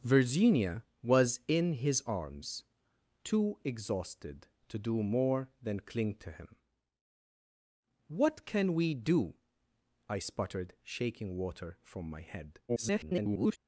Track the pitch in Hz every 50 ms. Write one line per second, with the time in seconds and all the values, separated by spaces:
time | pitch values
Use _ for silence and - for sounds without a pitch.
0 | - 117 131 135 131 120 127 165 220 240 196 127 101 90 87 113 - _ _ _
1 | - 117 127 131 127 - - - _ - 156 165 170 175 160 117 127 143 135 131
2 | - - 107 90 78 71 71 71 69 - - - - _ _ _ _ _ _ _
3 | _ _ _ _ _ - 214 214 208 208 208 _ _ 143 123 110 104 - 107 92
4 | 87 - - _ - 78 69 71 - _ _ _ _ _ - 110 107 117 113 113
5 | 104 101 110 127 131 131 131 131 131 131 _ _ 123 110 101 98 - - - 117
6 | 110 107 101 - - 90 82 - 78 - - _ _ _ _ _ _ _ _ _
7 | _ _ _ _ _ _ _ _ _ _ _ _ _ _ _ _ _ _ _ _
8 | _ - 147 180 285 208 302 - _ - - 202 196 185 165 165 170 165 156 123
9 | 107 143 180 160 101 80 - _ _ _ _ _ _ _ _ _ _ _ _ _
10 | _ - 107 101 - - _ - 98 - - 95 92 92 - _ _ - - -
11 | 123 120 113 - 110 95 90 90 92 90 85 - 90 85 87 _ _ - - 98
12 | 85 80 78 78 78 - - 92 76 76 - - _ - 120 - - 208 202 -
13 | - - 180 175 - 202 208 - 117 214 - - _